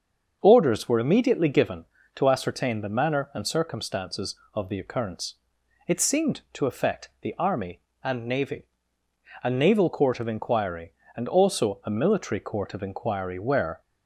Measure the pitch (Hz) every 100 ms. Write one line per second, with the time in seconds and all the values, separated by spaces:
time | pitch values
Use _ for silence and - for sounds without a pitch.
0 | _ _ _ _ 190 247 147 107 - 117
1 | 123 214 247 - 160 139 123 87 - _
2 | _ - 135 131 - - 135 110 104 107
3 | 156 147 131 110 101 156 156 - - 98
4 | 92 - 95 - _ 110 95 101 - 131
5 | 107 85 - - _ _ _ _ - 175
6 | - 294 311 147 _ - 131 - 127 -
7 | - _ 113 - 180 202 90 87 _ _
8 | 135 127 117 127 139 123 _ _ _ _
9 | _ _ _ - 123 127 156 220 165 -
10 | 135 120 113 110 - 113 98 85 85 _
11 | _ - 120 180 190 - 110 98 - 107
12 | 160 220 - 101 - 107 95 98 98 98
13 | 117 98 92 90 110 139 82 82 _ _